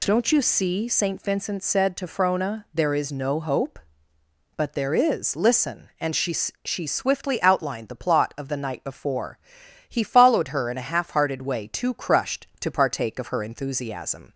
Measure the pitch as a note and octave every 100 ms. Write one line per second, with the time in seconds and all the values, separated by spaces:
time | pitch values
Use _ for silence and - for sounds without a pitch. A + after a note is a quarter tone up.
0 | - A3 A#3+ D4+ - - F#3 F#3 A#3 -
1 | G3 F#3+ - G3 G3+ G3+ - G3 F#3+ F#3
2 | F3 - F3+ F#3 F#3+ A3 - D3+ D3+ D3
3 | C#3 C#3 C3+ D3+ D#3+ E3+ D4 - - _
4 | _ _ _ _ _ - D3 - C3+ E3
5 | D#4+ F3+ G2 F3 G#3 A#3+ - G#2+ - _
6 | D#3+ D#3 - D#3+ - _ - - D3+ -
7 | B3+ C#4 - C4 F#3 F#3+ D3 A#2 A2 A#2+
8 | - D#3+ B2+ - C#3 C#3+ C#3 C3 C#3 -
9 | D3 B2+ F2 - _ - - - _ A#3
10 | G#3+ B3 B3+ A3 D3+ C#3+ A#2+ B2+ A#2+ E3+
11 | F3 D3+ C#3+ C3 C3 A#2+ G#2 - B3 A#3+
12 | - D3 - - - _ D#3 D3 C3+ -
13 | A#2 - A#2 A#2+ G#2+ A#2 C3+ C3 A#2+ F#2
14 | D#2+ D#2+ B1+